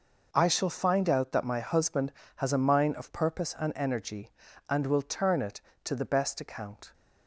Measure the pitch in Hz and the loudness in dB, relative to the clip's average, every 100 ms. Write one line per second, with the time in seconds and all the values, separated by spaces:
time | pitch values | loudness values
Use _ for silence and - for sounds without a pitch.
0 | _ _ _ - 170 - 185 - 180 190 | _ _ _ 2 4 2 -2 0 0 2
1 | 180 135 131 127 123 120 113 165 160 147 | 2 2 2 -2 0 -4 0 0 2 -2
2 | 135 - - - 135 135 135 143 147 - | -2 -6 -20 -6 -2 2 4 4 4 -2
3 | - - 160 - 170 - 156 143 139 120 | -10 -2 -2 0 -6 -4 -4 -2 -2 -2
4 | - 107 104 _ - - - 143 135 143 | -6 -10 -12 _ -20 -20 -4 -2 2 0
5 | 139 - 190 170 101 - _ _ - 127 | -2 -2 0 2 -2 -8 _ _ -6 -4
6 | 123 139 139 - - - 104 104 - _ | 0 0 0 -8 -12 -10 -12 -12 -20 _
7 | _ _ | _ _